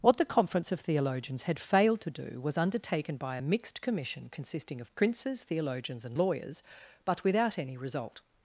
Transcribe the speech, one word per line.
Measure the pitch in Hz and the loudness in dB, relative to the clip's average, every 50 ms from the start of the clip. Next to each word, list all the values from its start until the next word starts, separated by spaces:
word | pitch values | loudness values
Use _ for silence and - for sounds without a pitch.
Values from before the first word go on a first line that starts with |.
What | - 233 254 | 8 6 6
the | - 330 | 6 2
conference | - - 240 202 - - 180 170 - | 4 4 4 4 4 2 0 0 0
of | 185 147 | -4 -4
theologians | - - 156 147 139 135 131 127 123 - 131 123 - | 0 0 2 2 2 2 0 -2 -4 -6 -8 -4 -2
had | - 160 - | -2 -2 -2
failed | - - - 190 208 220 226 220 | 0 4 6 6 8 6 4 2
to | - 170 | -2 -8
do | - - - - - 123 | -8 -8 -10 -8 -8 -4
was | 127 151 143 | -4 -2 0
undertaken | 165 165 190 196 233 - - 185 156 147 - 151 | 2 2 2 0 -2 -2 -2 -2 -2 -2 -4 -6
by | 127 143 131 131 | -4 -4 -4 -4
a | 127 | -4
mixed | 131 147 190 240 - - - - | 0 0 0 0 0 -8 -12 -6
commission | - 254 233 175 131 - - 117 120 120 | -2 -2 -2 -2 -2 -6 -8 -10 -12 -12
consisting | - - 139 - - 156 - - 143 123 | -10 -10 -10 -6 -8 -8 -8 -8 -10 -10
of | 120 - _ | -10 -12 _
princes, | - 202 226 233 - - 269 269 240 | 2 2 2 2 -2 -4 -6 -6 -6
theologians, | - _ 165 160 156 139 127 127 120 - 131 117 113 | -6 _ -2 -2 0 -2 -2 -4 -6 -8 -10 -8 -10
and | 120 117 | -4 0
lawyers, | 147 185 190 156 127 - - - - _ - - - - - - _ _ | 2 2 2 2 -2 -4 -8 -12 -12 _ -18 -20 -20 -20 -20 -20 _ _
but | - 175 - - | -2 -2 2 2
without | 196 185 214 233 226 - | 4 4 4 2 2 0
any | - 139 131 131 | -2 -6 -6 -6
result. | 123 131 131 117 139 117 - _ - _ _ _ _ | -6 -6 -4 -4 -4 -6 -6 _ -18 _ _ _ _